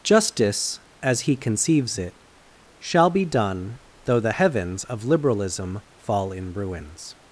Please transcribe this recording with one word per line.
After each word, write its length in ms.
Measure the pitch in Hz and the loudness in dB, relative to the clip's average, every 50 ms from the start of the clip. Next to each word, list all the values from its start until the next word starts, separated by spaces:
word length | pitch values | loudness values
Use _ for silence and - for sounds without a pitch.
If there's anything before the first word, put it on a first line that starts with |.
| _ | _
Justice, 760 | - 202 220 208 - - - 113 101 104 - - - - - - - - - - | 6 4 4 4 2 0 2 2 2 2 -2 -4 -6 -6 -10 -16 -20 -16 -4 -2
as 180 | 135 127 120 | 0 0 0
he 140 | - - 139 | 2 0 0
conceives 640 | 127 - 123 107 104 - - 160 147 127 113 - - | 0 0 -2 -2 0 2 2 2 2 2 0 -4 -6
it, 180 | 90 87 - - - _ - - - - - - - - - - | -6 -8 -10 -16 -20 _ -20 -20 -20 -20 -20 -20 -20 -20 -20 -16
shall 320 | - - - 175 170 185 | -10 0 4 4 4 6
be 120 | 175 196 196 | 4 0 0
done 540 | 160 147 123 104 98 95 92 90 101 120 - - - - - - | 0 0 0 0 0 -2 -4 -6 -8 -10 -14 -18 -20 -20 -10 -2
though 140 | - 123 120 | 2 2 2
the 120 | 107 113 | 2 0
heavens 560 | 104 - 185 185 135 107 90 90 92 98 - | 0 2 2 2 2 0 -2 -2 -6 -8 -8
of 200 | - 123 107 107 | -8 -10 -6 0
Liberalism 800 | 127 160 165 147 139 113 101 101 92 - - 95 90 92 104 - - - | 2 2 4 4 2 2 2 -2 -4 -4 -6 -6 -6 -8 -8 -10 -14 -20
fall 340 | - - - 107 101 95 98 | -12 -4 -2 -2 -2 -2 -4
in 220 | 95 92 92 92 | -6 -8 -10 -8
ruins. 640 | 87 101 101 92 90 82 73 73 82 - - - - _ _ _ | -6 -6 -6 -6 -6 -8 -12 -14 -16 -18 -18 -18 -18 _ _ _